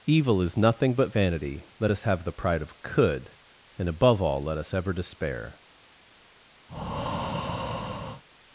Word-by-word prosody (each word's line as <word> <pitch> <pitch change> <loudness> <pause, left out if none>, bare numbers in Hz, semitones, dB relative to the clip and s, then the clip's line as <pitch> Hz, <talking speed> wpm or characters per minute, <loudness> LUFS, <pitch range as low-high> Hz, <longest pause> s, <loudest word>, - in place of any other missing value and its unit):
Evil 145 -10 +5
is 85 -2 -1
nothing 115 +4 +4
but 135 +1 +2
vanity, 85 -7 0
let 105 -1 +2
us 105 0 0
have 95 -5 +1
the - - -4
pride - - -1
of - - -12
could, - - +1 0.5
and 90 -3 -1
above 100 +6 +5
all 70 -5 +1
let 80 +2 -3
us 75 - -6
ever 95 0 -1
despair. 90 0 -6
95 Hz, 135 wpm, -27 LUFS, 85-115 Hz, 0.5 s, Evil